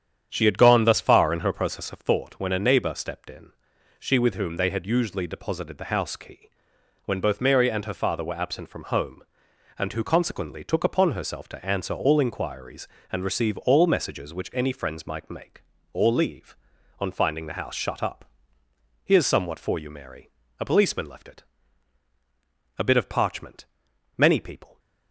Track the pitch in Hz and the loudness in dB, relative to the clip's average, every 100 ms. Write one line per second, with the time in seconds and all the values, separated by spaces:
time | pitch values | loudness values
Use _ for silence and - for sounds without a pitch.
0 | _ _ _ - 107 98 120 120 110 110 | _ _ _ 2 2 8 8 8 6 4
1 | - 117 78 85 98 - 92 - - - | 6 6 6 2 -2 0 -4 -4 -12 -6
2 | - 95 65 - 95 92 107 135 92 73 | 0 0 -2 -6 -2 0 2 2 0 -6
3 | - 71 - 65 - _ _ _ _ _ | -8 -10 -14 -18 -20 _ _ _ _ _
4 | - 131 120 98 90 82 90 95 87 123 | -2 2 2 0 -4 0 -2 -2 -2 -2
5 | 113 95 87 82 - 87 80 73 - 107 | -2 -4 -6 -6 -6 -6 -8 -10 -4 -2
6 | 85 - - - _ _ _ _ _ _ | -2 -8 -14 -20 _ _ _ _ _ _
7 | - 95 107 101 127 135 123 110 104 95 | -6 0 0 0 2 2 2 0 -6 -4
8 | 101 82 80 85 87 - 85 82 - 113 | -2 -2 -4 -4 -6 -8 -12 -14 -2 -2
9 | 71 71 _ _ _ _ _ - 98 113 | -2 -10 _ _ _ _ _ -8 -6 -4
10 | 110 170 175 - 78 78 - 165 170 - | 2 2 2 -4 -8 -8 -4 0 0 2
11 | 185 98 78 69 - - 95 98 - 85 | 2 0 -6 -8 -10 -8 -2 -2 -2 0
12 | 117 151 127 - 78 65 64 - - - | 2 4 2 -2 -6 -6 -14 -16 -18 -20
13 | _ 92 92 - 113 98 - 143 175 131 | _ -4 -2 0 -2 0 4 4 4 2
14 | - 76 73 85 - 127 131 127 82 80 | -4 -10 -10 -8 -6 -2 -2 -2 -6 -6
15 | 80 80 _ 87 - - _ _ _ 90 | -8 -8 _ -14 -14 -20 _ _ _ 2
16 | 110 120 143 67 - - _ _ _ _ | 2 2 -2 -4 -20 -20 _ _ _ _
17 | 95 - 85 78 78 76 67 - - - | -6 0 0 0 -8 -8 -8 -6 -6 -4
18 | 110 - - _ _ _ _ _ _ _ | -6 -6 -20 _ _ _ _ _ _ _
19 | - 190 - 117 87 80 - 87 73 76 | 2 4 4 0 0 -6 -4 -4 -4 -14
20 | 67 64 - _ _ _ 113 175 202 - | -14 -18 -20 _ _ _ 0 2 2 -2
21 | 76 64 - - _ _ _ _ _ _ | -8 -12 -18 -20 _ _ _ _ _ _
22 | _ _ _ _ _ _ _ - 110 127 | _ _ _ _ _ _ _ -4 2 2
23 | - - 101 - 64 - - _ _ _ | 2 0 0 -2 -16 -20 -20 _ _ _
24 | _ - 151 139 - 71 - _ _ _ | _ 2 4 4 -2 -16 -18 _ _ _
25 | _ | _